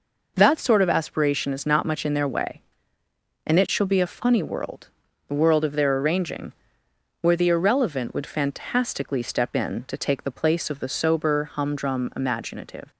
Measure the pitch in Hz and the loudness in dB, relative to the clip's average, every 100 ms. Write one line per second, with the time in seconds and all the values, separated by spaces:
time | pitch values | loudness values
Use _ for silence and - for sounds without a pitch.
0 | _ _ _ - 208 311 - 208 180 165 | _ _ _ 4 4 4 2 4 4 2
1 | - - 147 143 143 139 151 151 - 156 | 0 0 0 0 -2 -4 0 0 0 -4
2 | 147 147 143 - - - _ _ _ _ | -2 0 0 -2 -4 -8 _ _ _ _
3 | _ _ _ _ - 165 196 - 196 190 | _ _ _ _ 0 2 2 0 0 0
4 | 180 - 247 240 - - - - - _ | 0 -2 0 2 0 -4 -6 -10 -18 _
5 | _ _ _ 143 165 156 147 147 143 135 | _ _ _ 2 4 4 2 0 0 2
6 | 147 180 170 - - _ _ _ _ _ | 0 0 -2 -6 -10 _ _ _ _ _
7 | _ _ 170 170 175 170 190 262 214 139 | _ _ 0 4 2 4 2 2 0 -2
8 | 120 147 143 - 143 - - 247 247 - | -4 -4 -6 -2 -2 -4 -4 -2 -2 -6
9 | - 131 120 - 120 131 85 101 127 - | -4 -4 -2 -2 0 0 -2 -4 -6 -6
10 | - 139 139 - 156 165 - 139 131 - | -2 -2 -4 -2 0 0 -4 -6 -6 -2
11 | 160 160 160 147 151 - 143 147 139 131 | 0 0 0 0 -2 -4 -2 -2 -2 -2
12 | 123 - 131 117 - 110 95 73 - | -4 -4 -2 -4 -6 -10 -12 -14 -14